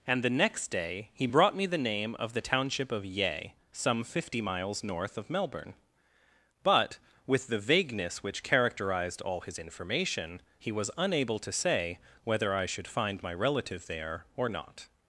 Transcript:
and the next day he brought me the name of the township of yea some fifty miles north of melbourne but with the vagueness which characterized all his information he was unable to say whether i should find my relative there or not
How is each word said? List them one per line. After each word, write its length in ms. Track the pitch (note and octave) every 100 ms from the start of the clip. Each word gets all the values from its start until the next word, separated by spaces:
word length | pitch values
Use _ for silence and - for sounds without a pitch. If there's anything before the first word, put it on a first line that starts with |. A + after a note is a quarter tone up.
| -
and 160 | B2+
the 60 | A#2+
next 400 | B2+ G#3+ - -
day 400 | G2 E2+ F#2 A2
he 140 | - C3
brought 300 | C3+ G3 F#3
me 100 | G3
the 120 | E3+
name 380 | A#2+ G#2 A2 A#2
of 180 | A2+
the 80 | A2+
township 500 | - C3 C3+ - C3
of 120 | A2
yea 500 | G2 F#2+ F#2+ D#2 - - _
some 300 | - C3+ A#2
fifty 360 | A2+ E3+ - A#2
miles 420 | G2+ F2+ F#2+ G#2+
north 360 | G#2 E2+ G2 -
of 120 | G#2
melbourne 440 | F3+ E3+ E2 - - _ _ _ _ _ _ _ _
but 340 | F#3+ E3 A2 - _ _ -
with 220 | C3 -
the 120 | A2+
vagueness 640 | G2+ F3 D#3 G#2+ F2 -
which 180 | G2+ -
characterized 800 | - C3+ A#2+ - G2 F#2 F2+ -
all 220 | - F2+
his 160 | - E2+
information 840 | E2 - F2 C3+ F#3 - E2 F2 _ _
he 140 | -
was 180 | G#2+ G#2 -
unable 420 | F#3+ E3 A#2+ G#2+
to 140 | -
say 480 | - F3+ C3 F2 F2+ - -
whether 320 | - A2 G#2 G2
i 80 |
should 240 | F#2 - F2+
find 340 | - G#2 G2
my 120 | F#2
relative 540 | F2 B2 C#3+ - F2 -
there 360 | D#2+ D#2+ D#2+ - -
or 100 | B2
not 400 | F2+ - - - _